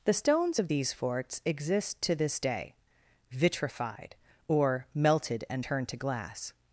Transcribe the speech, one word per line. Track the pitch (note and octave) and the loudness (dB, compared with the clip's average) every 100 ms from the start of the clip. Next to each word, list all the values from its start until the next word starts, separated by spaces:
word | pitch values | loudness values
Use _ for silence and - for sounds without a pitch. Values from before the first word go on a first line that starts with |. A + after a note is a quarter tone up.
The | - | 2
stones | G#3 - D#4 F4 D#4+ | 2 4 4 2 0
of | F3+ | 0
these | D3 C3 | 0 0
forts | - B2+ B2 - - | -2 -2 -2 -4 -6
exist | - D3 D3 G3+ - - | -4 -4 0 0 -2 -6
to | - | -2
this | D#3+ D3+ - | 0 0 0
day, | C3 A2 - _ _ _ _ _ _ | -2 -2 -6 _ _ _ _ _ _
vitrified, | B2+ E3+ - C#3 - A#2+ G#2 - - _ _ - | 2 2 2 -6 -4 -6 -6 -16 -20 _ _ 0
or | D3+ C#3 B2+ - | 4 4 2 -2
melted | D3 D3+ D#3 - A#2 - | 2 4 4 2 -6 -2
and | C3 | -4
turned | B2 C#3 B2 | -2 -2 -2
to | B2 | -4
glass. | C3+ A#2+ F2+ - - _ _ | -4 -2 -6 -10 -14 _ _